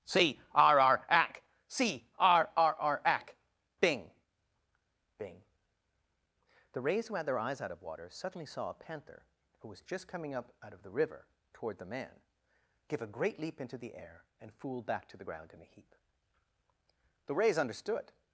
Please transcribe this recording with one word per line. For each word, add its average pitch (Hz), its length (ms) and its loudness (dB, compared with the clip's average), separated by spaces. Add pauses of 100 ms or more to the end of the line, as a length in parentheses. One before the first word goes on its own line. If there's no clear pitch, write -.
C 175 340 0 (140)
r 147 260 12
r 131 300 6
ack! - 340 4 (240)
C 214 500 -4
r 180 400 4
r 160 220 2
r 143 260 -2
ack! 156 300 -2 (440)
Bing! 131 320 -2 (1040)
Bing. 92 260 -16 (1300)
The 131 80 -10
rays 190 260 -4
who 214 80 -12
had 165 100 -8
their 135 140 -4
eyes 127 220 -8
out 98 100 -10
of 85 100 -14
water 82 280 -14
suddenly 180 360 -14
saw 110 260 -10
a - 40 -14
panther, - 500 -18 (340)
who - 80 -20
was 104 140 -20
just 185 260 -12
coming 156 260 -12
up 123 200 -12 (100)
out 104 100 -20
of 92 100 -20
the 98 60 -20
river 123 380 -6 (260)
toward 110 240 -10
the 92 80 -16
man, 110 360 -14 (640)
give 139 140 -8
a 113 60 -12
great 127 320 -8
leap 156 220 -12
into 127 160 -12
the 117 180 -16
air 85 300 -20 (140)
and 110 140 -20
fool 131 280 -12
back 107 260 -8
to - 100 -20
the 95 80 -18
ground 80 300 -14
in - 80 -20
a 85 80 -20
heap. - 240 -20 (1300)
The 147 100 -8
rays 196 220 0
understood! 151 540 -6 (220)